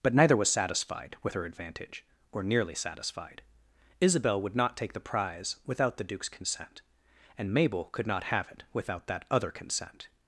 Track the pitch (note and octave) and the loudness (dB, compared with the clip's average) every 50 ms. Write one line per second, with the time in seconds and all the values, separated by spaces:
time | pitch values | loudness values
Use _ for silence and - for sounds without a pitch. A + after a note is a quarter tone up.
0 | - - A#2+ C#3 D#3+ D3+ C#3 G#2+ G2+ - - A2+ F#2+ F2+ F2+ - - - - - | 2 6 8 8 10 10 8 6 6 4 2 2 0 0 0 -2 -2 -4 -8 -8
1 | - - - - - - - F#2 E2+ E2+ E2+ - E2+ E2 D#2+ - - - - - | -8 -12 -16 -4 -4 -4 -2 -2 -6 -6 -8 -10 -12 -12 -10 -12 -12 -12 -14 -18
2 | _ _ _ _ _ _ - G#2 F#2+ G2 A2+ A#2+ G#2 E2 D#2 - - E2+ D#2+ - | _ _ _ _ _ _ -8 -6 -2 2 2 2 2 0 -4 -8 -8 -8 -8 -8
3 | - - - - E2 - - - - - _ _ _ _ _ _ _ _ _ _ | -10 -8 -8 -8 -12 -12 -16 -20 -20 -20 _ _ _ _ _ _ _ _ _ _
4 | F3+ F#3 F3 D3+ A#2 A#2+ G2+ G2 G2 G2+ G2+ B2 B2 B2 - - A#2 G2 - A2 | 2 4 4 4 2 2 2 2 0 0 0 0 0 0 0 -4 -8 -6 -6 -10
5 | - - - G#2+ G2 F#2 E2+ F2 G2 - - - _ - B2+ - C3+ B2 - - | -8 -2 -2 -2 -2 -2 -6 -8 -8 -10 -10 -8 _ -6 0 0 0 0 0 -4
6 | G2+ - G#2 F#2+ - - - - F#2+ - - - - - _ - _ _ _ _ | -6 -6 -6 -8 -8 -12 -12 -8 -6 -6 -6 -6 -10 -16 _ -20 _ _ _ _
7 | _ _ _ _ - - - - G#2+ G2 G#2 C#3+ E3 C#3 G#2 F2 E2 - - - | _ _ _ _ -20 -18 -10 -6 -4 0 2 4 4 4 2 -2 -4 -4 -6 -4
8 | G#2 A2 G2+ F#2 - - A#2+ G#2 F2 - - - - _ _ A#2+ - - F#2+ E2+ | -2 -2 -2 -2 -2 0 0 0 -2 -4 -12 -20 -20 _ _ -6 -4 -4 -6 -6
9 | - - F#2 E2+ - _ C#3+ B2 - E2 - - - - - - F#2 - - - | -6 -6 -6 -6 -2 _ 0 0 0 -2 -8 -10 -8 -6 -6 -6 -6 -10 -16 -20
10 | - - _ _ _ | -20 -20 _ _ _